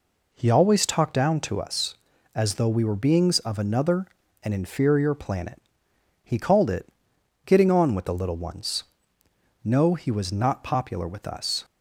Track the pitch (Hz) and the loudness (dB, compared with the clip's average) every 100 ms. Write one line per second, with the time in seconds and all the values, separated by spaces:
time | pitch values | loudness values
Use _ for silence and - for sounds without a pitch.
0 | _ _ _ _ 117 117 196 208 - - | _ _ _ _ 2 4 4 2 0 -2
1 | 156 131 139 160 - 101 - - - - | -2 0 0 -2 -4 -6 -6 -8 -8 -10
2 | _ _ _ - 110 - 117 110 110 101 | _ _ _ -4 -2 0 0 2 0 0
3 | 135 170 180 165 113 104 101 117 156 175 | 2 4 2 0 -4 -4 -2 0 0 -2
4 | 190 _ _ _ 107 101 92 - 139 147 | -4 _ _ _ -4 -4 -4 0 2 4
5 | 147 143 - 95 85 - _ _ _ _ | 2 -2 -4 -6 -6 -14 _ _ _ _
6 | _ _ _ 117 - 202 143 92 - _ | _ _ _ -4 2 2 2 -2 -8 _
7 | _ _ _ _ - 190 190 180 160 95 | _ _ _ _ 2 4 6 4 2 0
8 | 90 90 92 85 85 90 - - - _ | -2 -4 -4 -4 -8 -8 -8 -8 -10 _
9 | _ _ _ _ _ _ 107 131 165 175 | _ _ _ _ _ _ 0 2 4 2
10 | - 104 92 101 127 - - 135 - 92 | -2 -2 -2 0 0 -2 -2 -4 -2 -6
11 | 85 87 - - - - - _ | -6 -8 -10 -8 -4 -6 -6 _